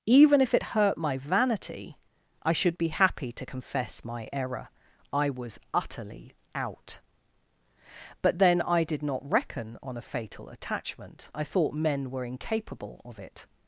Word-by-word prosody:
Even 285 +4 +9
if 255 -1 +2
it - - +5
hurt 210 -3 +4
my 150 -5 -1
vanity, 195 - 0 0.5
I 160 - +3
should 170 +1 +3
be 170 - +1
happy 160 -6 +2
to 130 - -7
confess 130 -1 -2
my 115 -1 -7
error: 130 -2 -4 0.4
I 145 0 +2
was 125 -4 -2 0.2
utterly - - -4 0.2
out. - - -5 1.2
But 175 - +3
then 175 -2 +6
I 170 -1 +2
did 155 -2 -3
not 140 -1 -3
reckon 115 -5 -1
on 130 -2 -8
a 120 - -7
fatal 105 - -7
attachment, - - -6
I 150 - -2
thought 155 0 0
men 145 -4 -1
were 130 -1 -4
incapable 210 - -6
of - - -15
it. - - -11
150 Hz, 155 wpm, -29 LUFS, 130-180 Hz, 1.2 s, Even